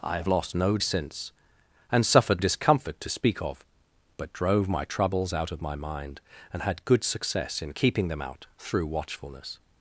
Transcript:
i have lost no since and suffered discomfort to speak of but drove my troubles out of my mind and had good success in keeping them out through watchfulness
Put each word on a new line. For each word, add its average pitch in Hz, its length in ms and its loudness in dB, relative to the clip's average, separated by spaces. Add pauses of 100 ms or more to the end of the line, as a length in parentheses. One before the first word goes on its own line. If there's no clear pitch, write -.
i 82 140 -2
have 85 120 0
lost 90 280 2
no 95 240 4
since - 520 -4 (600)
and 117 140 4
suffered - 360 6
discomfort 95 640 2
to - 80 -10
speak - 320 0
of 71 240 -6 (540)
but 80 140 -8
drove 95 360 2
my 73 160 -2
troubles 95 480 -2
out 82 180 -2
of 82 120 -8
my 73 120 -6
mind 71 460 -8 (320)
and 90 100 -6
had 95 220 -4
good 123 180 4
success - 600 -4
in 73 100 -8
keeping 113 360 2
them 76 120 -4
out 67 260 -10 (120)
through 87 280 -2
watchfulness 76 720 -8 (220)